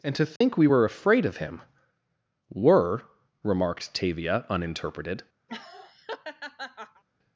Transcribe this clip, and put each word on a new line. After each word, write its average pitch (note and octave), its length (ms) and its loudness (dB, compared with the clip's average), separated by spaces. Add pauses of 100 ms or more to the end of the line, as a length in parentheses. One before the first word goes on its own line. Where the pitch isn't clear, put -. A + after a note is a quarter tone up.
"And C#3+ 120 -4
to D#3+ 100 2
think A#3+ 320 0
we D#3 100 6
were C3 200 6
afraid G3+ 400 2
of F#2+ 140 -6
him!" D#2+ 260 -10 (880)
"Were!" G#2+ 540 2 (360)
remarked F#2 540 -2
Tavia F2 520 -4
uninterpreted. E2 760 -6 (2000)